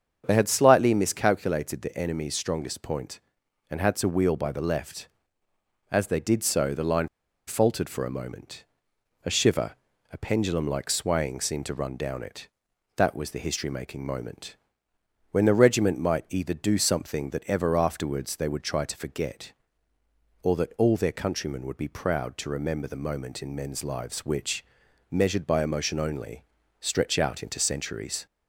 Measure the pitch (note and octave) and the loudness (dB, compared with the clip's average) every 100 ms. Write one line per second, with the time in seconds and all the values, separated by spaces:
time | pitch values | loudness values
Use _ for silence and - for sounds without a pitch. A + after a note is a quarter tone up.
0 | _ _ - A2 G#2+ - C3+ C3 A#2+ G#2+ | _ _ 4 4 4 6 8 10 8 4
1 | F#2 - G#2+ F#2+ G2 D#2 D2+ C#2+ - - | 2 2 2 2 0 -2 -4 -6 -6 -4
2 | E2+ D#2+ D2+ - - D#2+ C#2+ - - D2+ | -2 -2 -4 -4 -2 -4 -4 -10 -6 -6
3 | B1 - _ _ _ _ _ E2 G2+ - | -6 -16 _ _ _ _ _ 0 0 2
4 | G2+ F2 F#2 D2+ D2 C#2 E2 D#2 B1 - | 0 4 2 2 -2 -2 -2 -2 -4 -16
5 | - _ _ _ _ _ _ _ _ G2 | -18 _ _ _ _ _ _ _ _ 0
6 | G2+ E2 D#2 A2+ - - C#2 C#2 D#2+ E2 | 2 -2 2 0 2 0 0 0 0 0
7 | E2 _ _ _ - - A2+ - E2 - | 0 _ _ _ -8 2 2 2 -6 -4
8 | B1+ C2 B1 - - - _ _ _ _ | -4 -6 -8 -12 -16 -20 _ _ _ _
9 | _ _ - - A#2+ E2 A1+ - _ _ | _ _ -4 4 4 4 -4 -8 _ _
10 | _ - - A2 G2 E2+ D2+ C#2 - - | _ -12 0 2 2 0 0 -2 -2 -4
11 | F#2 E2 C#2+ C2 - D2+ C#2 C#2 C2 B1+ | 0 0 0 -4 -4 -4 -6 -4 -6 -4
12 | C#2+ B1+ G#1+ - - _ _ _ _ - | -6 -6 -10 -14 -20 _ _ _ _ 2
13 | F#2+ - D2 C#2 D#2+ - D2+ C2 B1+ C#2+ | 2 2 -8 -6 -6 -4 -6 -6 -8 -10
14 | C2+ C2 A#1+ - - - _ _ _ _ | -6 -6 -8 -12 -16 -18 _ _ _ _
15 | _ _ _ G2 G#2+ G#2 B2 A#2 G2+ C#2 | _ _ _ 4 6 8 8 8 2 2
16 | E2+ D#2+ - F#2 F2+ D#2+ G#2 G#2 - F2+ | 0 0 0 -4 -2 -2 2 2 2 0
17 | - D#2 C#2+ D2 - G2 E2+ E2+ E2 - | 0 -6 -4 -6 -2 0 2 4 2 0
18 | D2+ C#2 C2 - D2+ D2 - D2+ D2 - | -4 -4 -6 -4 -4 -4 -4 -4 -4 -8
19 | D2 - D2 - - _ _ _ _ _ | -10 -6 -6 -6 -20 _ _ _ _ _
20 | _ _ _ _ F2+ E2+ E2+ - A#2 A2 | _ _ _ _ 0 0 -2 2 4 4
21 | F2+ - G2 E2+ D#2 C2 C2 - D2 - | 0 0 -4 -4 -6 -6 -8 -6 -8 -4
22 | F#2 D#2 B1 - D2 C#2+ D2+ D#2 C#2+ C2+ | -2 -2 -4 -8 -8 -4 -2 -4 -6 -6
23 | D2 D2 B1+ B1 C2+ C#2 C#2 C2 D2 C2 | -6 -6 -8 -10 -8 -8 -8 -8 -6 -6
24 | A#1+ - - C#2+ - - _ _ _ _ | -8 -8 -4 -2 -2 -6 _ _ _ _
25 | _ F#2 G2 G2 D#2+ D#2+ D#2 D2+ - D#2+ | _ 2 4 2 2 2 2 -2 -2 -2
26 | D2+ C#2+ A1 - _ _ _ _ - - | -2 -4 -8 -14 _ _ _ _ -2 0
27 | - - D2 - - - - C#2+ - A1 | 0 0 0 -2 -10 -4 -2 -2 -6 -8
28 | G#1+ - - _ | -8 -10 -10 _